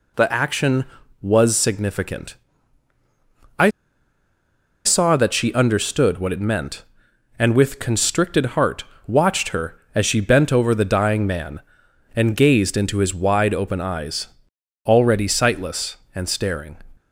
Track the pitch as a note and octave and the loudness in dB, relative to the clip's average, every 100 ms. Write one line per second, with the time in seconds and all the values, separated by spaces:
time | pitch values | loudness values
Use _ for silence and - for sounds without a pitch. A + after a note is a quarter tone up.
0 | _ - A2+ A#2+ C#3+ - C#3+ C3 - - | _ -2 0 0 -4 -2 0 0 -4 -16
1 | _ _ G2 A2 A#2 A2+ - G2+ G#2 - | _ _ 2 4 4 2 -2 -2 -4 -4
2 | F#2+ - - - _ _ _ _ _ _ | -8 -10 -12 -20 _ _ _ _ _ _
3 | _ _ _ _ - - G3 - _ _ | _ _ _ _ -20 2 2 2 _ _
4 | _ _ _ _ _ _ _ _ - - | _ _ _ _ _ _ _ _ -2 0
5 | E3+ D3+ A2 - A#2 C3 B2 G#2 - - | 2 4 2 0 -2 2 2 2 -2 0
6 | A#2+ F2+ F#2 F#2 G#2 G#2 C#2+ - _ _ | 0 0 -4 -4 -2 -4 -6 -14 _ _
7 | _ _ _ - A#2 A#2 C3+ - - A2+ | _ _ _ -2 2 4 2 0 -4 -2
8 | - - F3+ D#3+ B2+ - A#2 - - - | 0 -2 0 0 -2 -2 -2 -4 -16 -18
9 | - B2 F#3 - - F2 E2 - _ - | -2 2 2 -2 -6 -6 -8 -12 _ -2
10 | G#2 A2 G2+ B2 D3 B2 A#2 A2 G2 G2+ | 0 -2 2 2 4 2 2 0 0 2
11 | G#2+ G#2+ G2+ F2 D2+ C#2+ _ _ _ _ | 2 0 -2 -4 -6 -14 _ _ _ _
12 | _ - A2+ G#2+ D3 B2 F#2+ A2 G2 G2+ | _ -2 0 4 4 4 2 -2 -2 0
13 | F#2+ F2 F#2+ G2+ G#2 F2+ G2 F#2+ F#2 E2+ | -2 0 0 2 0 -2 -4 -4 -4 -6
14 | D2+ - - _ _ _ _ _ - A2+ | -8 -10 -12 _ _ _ _ _ 2 4
15 | A#2+ G#2 G#2 - B2 F2+ F2+ - - - | 4 2 0 0 0 0 -8 -8 -10 -12
16 | _ F#2+ F2+ - G2+ E2 D2+ D#2 - - | _ -8 -6 -4 -4 -6 -10 -18 -20 -20
17 | _ | _